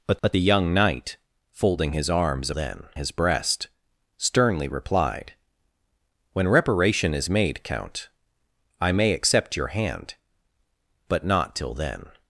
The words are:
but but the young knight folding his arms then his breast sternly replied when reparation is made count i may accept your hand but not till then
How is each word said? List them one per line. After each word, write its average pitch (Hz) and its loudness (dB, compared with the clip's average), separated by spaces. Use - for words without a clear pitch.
but - 0
but 107 2
the 92 4
young 92 4
knight 92 0
folding 85 0
his 76 -2
arms 80 0
then 67 -8
his - -8
breast - -2
sternly 98 2
replied 69 -2
when 95 0
reparation 101 2
is 71 -4
made 101 0
count - -10
i 90 0
may 104 4
accept - 0
your 67 -4
hand 101 -6
but 82 -2
not 87 0
till 60 -6
then 64 -8